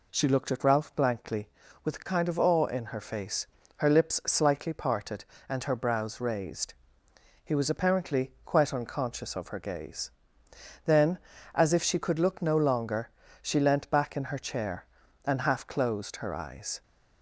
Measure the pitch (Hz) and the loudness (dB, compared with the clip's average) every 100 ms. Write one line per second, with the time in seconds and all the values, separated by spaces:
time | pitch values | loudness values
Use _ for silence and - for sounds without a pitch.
0 | _ - 139 131 - 127 139 139 - - | _ -2 2 2 0 0 4 4 2 0
1 | 131 120 - 110 101 _ - - - - | 0 0 -4 -6 -6 _ -20 -8 -8 -8
2 | - 185 170 165 170 165 147 127 113 110 | -4 -2 0 2 4 4 2 -2 -6 -10
3 | - 107 98 - - _ _ - 147 151 | -6 -6 -4 -8 -8 _ _ -2 4 4
4 | - - - - 147 143 - 160 139 107 | 4 -4 -4 2 2 2 -4 -4 -2 -2
5 | - 104 - - - 131 135 120 123 113 | -4 -10 -12 -20 -6 -6 -4 -2 0 0
6 | 110 - 123 107 90 - - - _ _ | -2 -4 -4 -4 -6 -8 -10 -12 _ _
7 | _ _ _ _ - 147 139 151 185 185 | _ _ _ _ -2 0 0 0 2 2
8 | 175 135 131 - - 165 147 131 120 - | 0 -2 -2 -8 0 2 4 0 -4 -4
9 | 123 - 110 92 85 98 101 85 78 - | -4 -4 -8 -8 -6 -8 -6 -8 -8 -10
10 | - _ _ _ _ - - - - 156 | -12 _ _ _ _ -20 -20 -8 4 6
11 | 151 180 - - - - 160 170 - 170 | 6 2 -10 -20 -6 2 4 4 2 -2
12 | - 156 180 - 165 156 147 123 113 110 | 0 2 0 0 0 4 4 2 0 -4
13 | 117 _ - - - 151 143 143 - 147 | -4 _ -20 -14 -2 2 4 2 2 0
14 | 143 147 131 139 - 131 104 90 - _ | 0 -6 -6 -6 -6 -4 -4 -6 -10 _
15 | _ _ - 135 139 127 - - 123 104 | _ _ -4 0 0 -2 -2 0 0 0
16 | 101 - 104 80 76 64 - - _ _ | -6 -8 -6 -4 -8 -10 -10 -12 _ _
17 | _ _ | _ _